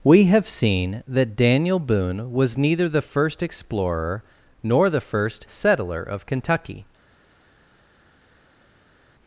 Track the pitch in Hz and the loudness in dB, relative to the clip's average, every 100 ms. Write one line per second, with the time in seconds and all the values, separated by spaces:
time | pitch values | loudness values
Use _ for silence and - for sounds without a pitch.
0 | 131 180 185 214 - - 113 92 90 107 | 8 6 8 4 2 -2 0 0 -2 -6
1 | - 127 123 104 120 131 175 185 139 104 | -4 -2 -2 2 2 4 2 -2 0 0
2 | 90 95 123 123 131 120 147 165 175 147 | 0 -4 -4 -2 0 0 0 0 0 -2
3 | - 143 156 - 170 - - 107 90 82 | -2 -2 -2 -4 -8 -8 -6 -4 -2 -2
4 | 82 101 _ _ _ _ 110 127 190 147 | -4 -6 _ _ _ _ 0 2 2 0
5 | - 107 107 - - - 208 175 90 85 | -2 -2 -2 -6 -8 -2 0 0 -2 -8
6 | - 101 - 131 - 165 - 98 - _ | -8 -12 -6 -6 -2 -4 -4 -16 -18 _
7 | _ _ _ _ _ _ _ _ _ _ | _ _ _ _ _ _ _ _ _ _
8 | _ _ _ _ _ _ _ _ _ _ | _ _ _ _ _ _ _ _ _ _
9 | _ _ | _ _